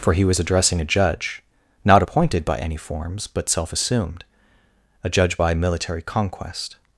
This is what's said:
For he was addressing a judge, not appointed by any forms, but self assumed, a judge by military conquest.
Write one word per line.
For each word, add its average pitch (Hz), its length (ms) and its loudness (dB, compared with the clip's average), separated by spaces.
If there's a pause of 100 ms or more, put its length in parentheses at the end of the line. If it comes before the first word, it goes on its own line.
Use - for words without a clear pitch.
For 95 120 2
he 95 120 2
was 92 140 2
addressing 90 420 2
a 80 40 -2
judge, - 580 -2 (420)
not 98 180 8
appointed 95 440 0
by 82 140 -2
any 80 180 -6
forms, 82 520 -8
but - 200 -4
self 82 240 -2
assumed, 92 540 -4 (760)
a - 60 -4
judge 90 300 2
by 85 180 2
military 85 480 -2
conquest. - 760 -6 (200)